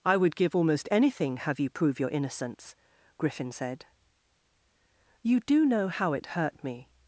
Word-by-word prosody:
"I 185 +1 +6
would 180 -4 +3
give 180 -1 +1
almost 160 -5 +2
anything 205 - +3
have 145 +1 -3
you 140 -2 0
prove 140 -1 0
your 130 -2 0
innocence," 135 -5 -6 0.4
Griffin 135 -4 -3
said. 125 +1 -8 1.4
"You 240 +2 +3
do 295 +4 +4
know 220 -8 +3
how 185 -3 -1
it 135 - -5
hurt 160 -4 -3
me. 125 -1 -9
155 Hz, 160 wpm, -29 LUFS, 135-190 Hz, 1.4 s, I